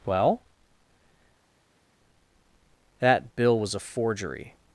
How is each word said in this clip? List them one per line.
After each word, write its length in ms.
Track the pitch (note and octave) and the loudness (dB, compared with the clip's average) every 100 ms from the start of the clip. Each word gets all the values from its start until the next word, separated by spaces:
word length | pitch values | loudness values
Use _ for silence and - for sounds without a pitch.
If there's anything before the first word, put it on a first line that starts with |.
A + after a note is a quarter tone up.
"Well?" 380 | - F#2 B2 A3+ _ _ _ _ _ _ _ _ _ _ _ _ _ _ _ _ _ _ _ _ _ _ _ _ _ _ | 0 2 2 0 _ _ _ _ _ _ _ _ _ _ _ _ _ _ _ _ _ _ _ _ _ _ _ _ _ _
"That 380 | B2+ B2+ - - | 2 2 0 0
bill 240 | A#2+ A#2 | 2 2
was 160 | G#2 G2 | 0 -6
a 40 | |
forgery." 760 | - - A2+ G#2 F2+ C#2 A2 - _ | -8 -4 -4 -4 -8 -10 -16 -20 _